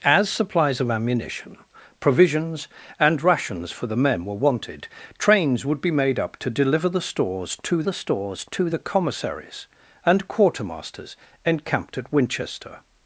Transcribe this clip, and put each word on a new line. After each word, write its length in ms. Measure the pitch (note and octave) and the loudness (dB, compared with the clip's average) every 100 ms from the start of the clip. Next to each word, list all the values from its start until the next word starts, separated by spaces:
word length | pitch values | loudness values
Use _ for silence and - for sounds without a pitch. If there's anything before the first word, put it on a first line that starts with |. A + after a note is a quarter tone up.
As 280 | D3 D#3 G#3 | 6 4 4
supplies 500 | - G3+ E3+ D3 B2+ | -2 0 2 2 2
of 80 | B2 | 0
ammunition, 680 | A2+ A#2 B2 E2 - - - _ - - _ | 0 0 0 -2 -10 -14 -20 _ -20 -20 _
provisions 680 | D3 B2+ F3 D3+ E3 D#3 - - - - | 2 6 4 4 -4 -8 -12 -18 -20 2
and 220 | D3+ D#3 | 2 4
rations 500 | E3 E3 - F#2 F2 | 2 2 0 -6 -8
for 140 | - | -8
the 100 | A2+ | -4
men 300 | A2 C#3 G2 | 0 2 0
were 80 | F#2+ | -2
wanted, 540 | G2+ C#3 A#2+ - D2 - - - - | 0 2 0 -6 -14 -16 -18 -20 -2
trains 440 | - G#3 D3+ A#2+ | 4 4 4 0
would 160 | B2 D3+ | 0 -2
be 120 | F3 | 0
made 280 | D3+ C3+ B2 | 2 2 0
up 180 | F2+ - | -4 -6
to 120 | C3+ | -4
deliver 400 | A#2 C3+ D#3 F3 | 0 2 2 0
the 120 | F3+ | -2
stores 540 | - - G#2 F#2+ F2 - | -4 -2 -2 -2 -6 -8
to 200 | - E3+ | -2 -2
the 120 | E3 | -2
stores 500 | - - A2+ G2 F#2+ - | -6 -4 -2 -2 -8 -8
to 180 | - F3 | -4 -2
the 100 | D#3+ | -2
commissaries 880 | - G3 E3 - - D2+ - - - _ _ _ | -2 0 0 -4 -6 -8 -12 -18 -18 _ _ _
and 240 | - F#3+ F#3+ | 2 2 0
quartermasters 880 | - G3 - G2+ D#2+ - - - - - _ | 2 2 2 -8 -8 -12 -14 -16 -18 -20 _
encamped 520 | E3+ D#3+ - C3+ - - | -2 -2 0 -2 -2 -10
at 160 | A#2+ | 0
Winchester. 680 | D3 B2 - E2+ - - - _ _ | 0 2 -2 -8 -10 -14 -18 _ _